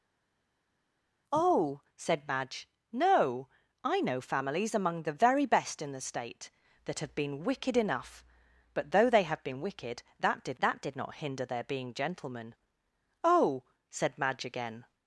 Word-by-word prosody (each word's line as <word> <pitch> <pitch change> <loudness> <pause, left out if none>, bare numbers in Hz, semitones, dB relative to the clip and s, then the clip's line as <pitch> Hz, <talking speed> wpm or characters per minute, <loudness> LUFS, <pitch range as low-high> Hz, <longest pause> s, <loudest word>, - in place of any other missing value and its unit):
"Oh!" 300 - +3 0.2
said 160 -4 -1
Madge. 130 -1 -3 0.2
"No. 250 - +4 0.3
I 375 +9 +2
know 130 - 0
families 140 - -1
among 170 -5 0
the 160 0 -3
very 250 - +5
best 225 -9 +2
in 150 - -6
the 135 -1 -9
State, 120 -2 -7 0.3
that - - -5
have - - -9
been 145 -1 -3
wicked 260 +2 -1
enough; 215 - 0 0.5
but 145 - -4
though 215 +7 +7
they 220 -5 +7
have 155 -2 -4
been 135 -3 -7
wicked, 140 -11 -7 0.2
that - - +1
did - - -7
that - - +2
did - - -7
not - - -7
hinder 135 -4 -5
their 125 -2 -4
being 125 -3 -6
gentlemen." 135 -7 -6 0.7
"Oh!" 335 - +5 0.3
said 150 -4 -2
Madge 135 -1 -1
again. 120 -1 -8
150 Hz, 150 wpm, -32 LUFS, -, 0.7 s, though